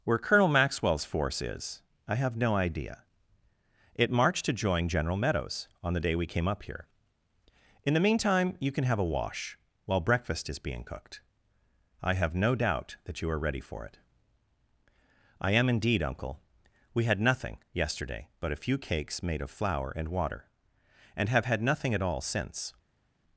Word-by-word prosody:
Where 115 +1 +3
Colonel 205 - +7
Maxwell's 140 -3 +4
force - - -2
is, - - -7 0.2
I 105 - 0
have 130 0 0
no 115 -2 +2
idea. 90 -4 -3 0.9
It 120 0 +3
marched 125 +8 +3
to 150 - +2
join 90 -6 0
General 85 +1 0
Meadows, 100 - -1 0.2
on 85 - -2
the 90 - 0
day 85 0 +1
we 85 0 0
came 85 +2 -2
up 100 -1 -2
here. - - -12 1.0
"In 140 - +2
the 160 - +5
meantime 195 -2 +3
you 140 0 -1
can 140 +1 -1
have 125 -3 +2
a 95 -4 0
wash, 70 -4 -4 0.3
while 95 0 +2
breakfast 120 -3 0
is - - -5
being - - -8
cooked. - - -14 0.8
I 95 - +1
have 85 -4 0
no 105 +8 +3
doubt 115 -6 -1
that - - -8
you 80 - -2
are 80 0 -2
ready 70 -3 -2
for - - -11
it." - - -18 1.4
"I 95 - +1
am 120 +4 +6
indeed, 115 -2 +3
Uncle. 65 -4 -5 0.6
We 115 - +3
had 105 -4 +3
nothing, 125 +3 +1
yesterday, 60 +5 -3
but 85 -3 -3
a 75 - -9
few 135 +2 0
cakes 75 - -4
made 80 -4 -3
of 70 - -7
flour 70 -1 -2
and 80 +2 -5
water; 90 -2 -4 0.7
and 100 0 0
have 120 -2 +4
had 115 -3 +1
nothing 135 0 +1
at 100 -2 0
all, 85 -9 -1
since." - - -4
100 Hz, 175 wpm, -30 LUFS, 80-125 Hz, 1.4 s, Colonel